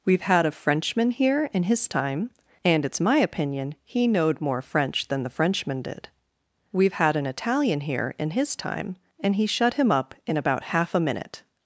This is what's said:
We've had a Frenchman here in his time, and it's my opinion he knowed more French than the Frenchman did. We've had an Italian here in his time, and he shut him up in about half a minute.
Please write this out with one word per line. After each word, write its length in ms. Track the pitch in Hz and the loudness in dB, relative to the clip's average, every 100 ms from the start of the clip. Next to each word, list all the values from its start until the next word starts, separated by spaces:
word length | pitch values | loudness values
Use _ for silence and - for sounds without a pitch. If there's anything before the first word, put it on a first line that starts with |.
We've 180 | - 185 | 4 2
had 260 | - 180 160 | 4 2 2
a 40 | |
Frenchman 600 | - - 147 - - 233 | 0 0 0 0 0 0
here 380 | 233 262 285 302 | 2 0 2 0
in 100 | 190 | 0
his 240 | 175 233 - | 0 0 -2
time, 440 | 139 139 139 233 _ _ _ | -4 -2 -4 -6 _ _ _
and 200 | 180 160 | 2 2
it's 140 | 135 - | 2 0
my 180 | 180 294 | 2 2
opinion 580 | 202 - 143 139 135 - | 2 0 -4 -2 -6 -10
he 240 | _ 240 240 | _ 0 2
knowed 340 | 208 160 151 | 2 2 0
more 200 | 147 127 | -2 -4
French 480 | - 156 135 - - | -2 -2 0 -4 -4
than 120 | 135 | -4
the 80 | 127 | -4
Frenchman 540 | - 165 190 - 131 | 0 0 0 -4 -6
did. 260 | - - - _ _ _ _ _ _ | -6 -10 -14 _ _ _ _ _ _
We've 220 | 185 190 | 2 2
had 220 | - 160 | 4 2
an 120 | 151 139 | 2 -2
Italian 540 | 131 233 269 277 147 | -4 -2 0 2 0
here 340 | 147 123 123 - | -2 -2 -4 -4
in 140 | 156 | -4
his 240 | 190 285 | -2 -4
time, 400 | - - - 170 180 _ _ | -6 -6 -6 -8 -10 _ _
and 160 | 202 | 0
he 100 | 196 | 0
shut 300 | 214 - 240 | 0 2 0
him 160 | 262 254 | 2 4
up 240 | 139 131 - | 2 0 -10
in 120 | - 156 | -2 0
about 280 | 139 131 | 0 -2
half 300 | - 170 170 | 0 -2 0
a 40 | 180 | 0
minute. 440 | 156 104 - - _ _ | 0 -2 -8 -14 _ _